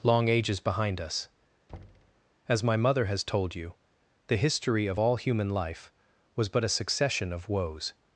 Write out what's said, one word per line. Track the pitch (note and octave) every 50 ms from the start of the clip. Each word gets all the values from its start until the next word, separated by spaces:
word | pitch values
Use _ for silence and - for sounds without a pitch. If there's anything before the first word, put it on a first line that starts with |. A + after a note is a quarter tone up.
| -
Long | A#2 A#2 A#2 A#2 A2+
ages | A#2 A#2 A2+ - G#2 F#2
behind | _ A2 F#2+ G#2+ G#2+ G#2 F#2+ E2
us, | E2 D#2+ - - - - _ _ _ _ _ _ _ _ - - - - - - _ _ _ _ _ _ _ _ _ -
as | B2 G#2+ A2
my | A#2 A2+
mother | A2 A2+ C3 C#3 C3 A2+
has | F#2+ G2+ F#2+
told | - - - G2+ F#2 F2+ -
you, | F2 E2 E2+ - _ _ _ _ _ _ _ _ _ _
the | - A#2+
history | G2+ C3 D3+ - - - C3 A2+ A2 G#2 G2
of | F#2+
all | G#2 G#2+ A#2+ B2
human | A#2 - C3 A#2+ G#2+ G#2 G2+
life | G2 G2+ F2 E2 E2 - - - _ _ _ _ _ _ _ _ _
was | - A2+ G2+
but | - B2 A2+
a | G#2+ -
succession | - G2+ - - - C#3+ C3+ - - F#2+ F2+
of | F2 F2 F2 -
woes. | G2+ G2 F2+ D#2+ D#2 D#2+ - - - _ _ _ _